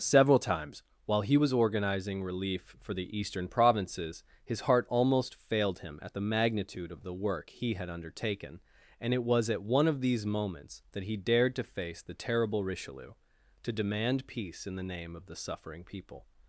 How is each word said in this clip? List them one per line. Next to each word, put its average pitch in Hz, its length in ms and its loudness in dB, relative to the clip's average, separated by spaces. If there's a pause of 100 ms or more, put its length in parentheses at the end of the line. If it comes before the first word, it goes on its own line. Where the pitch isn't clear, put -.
Several 135 380 8
times, 90 420 -2 (240)
while 104 160 2
he 107 160 4
was 143 160 4
organizing 101 680 2
relief 92 560 -4
for - 160 -8
the 92 200 -6
eastern 101 320 -4
provinces, 98 760 2 (200)
his - 180 -4
heart 123 260 4
almost 127 460 2
failed 104 460 -2
him 76 200 -12
at - 140 -12
the 101 80 -2
magnitude 107 680 -2
of 80 120 -12
the 90 100 -8
work 92 380 -4
he 120 240 -4
had 90 160 -6
undertaken, 85 720 -8 (360)
and 117 140 -2
it 123 120 0
was 117 260 4
at 101 120 0
one 127 240 4
of 147 140 0
these 123 240 0
moments 104 680 -4
that 101 100 -6
he 107 160 -6
dared 117 360 2
to 120 100 -4
face 85 360 -8
the - 140 -14
terrible 110 500 -2
Richelieu, 69 480 -8 (500)
to 120 120 -6
demand 107 520 0
peace 95 400 -8
in 92 100 -6
the 92 60 -6
name 85 320 -8
of 85 120 -14
the 85 100 -14
suffering 82 480 -10
people. 71 400 -14 (240)